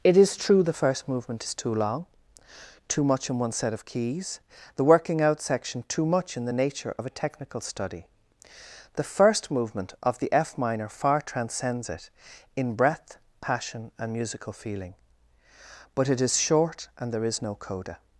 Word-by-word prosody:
It 180 Hz, -, +8 dB
is 195 Hz, -1 st, +9 dB
true 195 Hz, -2 st, +6 dB
the 165 Hz, -2 st, +1 dB
first 135 Hz, -4 st, 0 dB
movement 125 Hz, -3 st, -4 dB
is -, -, -3 dB
too 120 Hz, -, -3 dB
long, 110 Hz, +10 st, -1 dB, 0.8 s
too 150 Hz, -, +2 dB
much 135 Hz, -1 st, +2 dB
in 130 Hz, -, -2 dB
one 120 Hz, -2 st, -1 dB
set 110 Hz, 0 st, -1 dB
of 110 Hz, -, -8 dB
keys, 125 Hz, +10 st, -5 dB, 0.4 s
the 135 Hz, -, +2 dB
working 165 Hz, +1 st, +7 dB
out 150 Hz, 0 st, +4 dB
section 125 Hz, -2 st, -3 dB
too 160 Hz, -, +1 dB
much 180 Hz, -3 st, 0 dB
in 120 Hz, -, -4 dB
the 120 Hz, -, -2 dB
nature 135 Hz, +3 st, -1 dB
of -, -, -7 dB
a -, -, -6 dB
technical 145 Hz, -1 st, -7 dB
study. -, -, -7 dB, 0.9 s
The -, -, -1 dB
first 205 Hz, 0 st, +5 dB
movement 110 Hz, -8 st, -3 dB
of 125 Hz, 0 st, +1 dB
the -, -, -3 dB
F 160 Hz, -, +2 dB
minor 115 Hz, -4 st, -2 dB
far 145 Hz, +6 st, +2 dB
transcends 120 Hz, -2 st, -4 dB
it -, -, -10 dB, 0.5 s
in 125 Hz, -4 st, -1 dB
breadth, -, -, +1 dB, 0.2 s
passion 115 Hz, -1 st, -4 dB
and 115 Hz, 0 st, -5 dB
musical 110 Hz, -2 st, -5 dB
feeling, 100 Hz, -3 st, -9 dB, 1.0 s
but 135 Hz, +1 st, +2 dB
it 130 Hz, -2 st, +2 dB
is 125 Hz, -2 st, +4 dB
short 160 Hz, +1 st, +3 dB
and 120 Hz, -1 st, -6 dB
there 110 Hz, -1 st, -2 dB
is 115 Hz, 0 st, 0 dB
no 105 Hz, -3 st, -5 dB
coda. 95 Hz, -2 st, -9 dB
125 Hz, 180 wpm, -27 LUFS, 115-150 Hz, 1.0 s, is